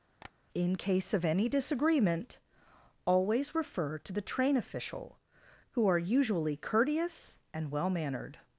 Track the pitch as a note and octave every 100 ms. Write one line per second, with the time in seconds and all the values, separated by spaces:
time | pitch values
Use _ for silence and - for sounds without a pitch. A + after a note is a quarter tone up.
0 | _ _ - _ _ E3+ F3 F#3 G3 F#3
1 | - F#3+ D#3+ F3 A3+ C#4 - B3+ D#4 D#4
2 | F#3+ E3+ - - _ _ _ - - _
3 | - F#3 F#3+ A#3 C#4+ D#4+ D4 - D3 D#3
4 | - F#3+ - - C4 C4+ - B2+ - -
5 | - - _ _ - - _ - G#3 F3
6 | E3+ B3+ A#3 F#3 D#3 D3 - G#3+ B3+ D4+
7 | F4 - - - _ D#3 D3+ D3 F3+ F3+
8 | D3+ C3 B2 D3 _